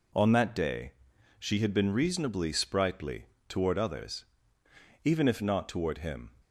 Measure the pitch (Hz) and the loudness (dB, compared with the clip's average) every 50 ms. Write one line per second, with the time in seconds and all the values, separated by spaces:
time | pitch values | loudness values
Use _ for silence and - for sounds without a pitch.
0 | _ _ _ - 104 110 117 120 117 92 - 92 82 71 64 60 62 67 _ _ | _ _ _ 4 4 6 6 4 4 2 0 -2 -2 -2 -2 -4 -8 -12 _ _
1 | - _ _ _ _ _ _ _ - - 110 104 110 104 92 104 101 98 98 117 | -20 _ _ _ _ _ _ _ -4 -2 0 2 0 2 4 4 2 4 2 2
2 | 151 180 180 180 156 131 98 92 85 80 76 - - - - 95 95 92 - - | 0 0 -2 -2 -4 -2 -2 -2 -2 -2 -2 -4 -6 -2 0 0 0 0 -2 -6
3 | 76 71 60 55 - _ _ _ _ _ - 95 92 92 87 92 110 101 76 60 | -8 -8 -8 -10 -14 _ _ _ _ _ -4 0 0 0 0 0 -2 -4 -6 -10
4 | 53 - - - - _ _ _ _ _ _ _ _ _ _ - - - _ _ | -10 -10 -12 -12 -14 _ _ _ _ _ _ _ _ _ _ -20 -20 -20 _ _
5 | _ 147 165 160 147 127 113 - 104 101 101 92 80 - - 90 82 80 73 60 | _ 0 2 4 4 2 2 2 0 0 0 0 -2 -4 -4 -2 -2 -2 -2 -4
6 | 80 82 71 60 60 55 _ - _ _ | -6 -8 -8 -8 -12 -16 _ -20 _ _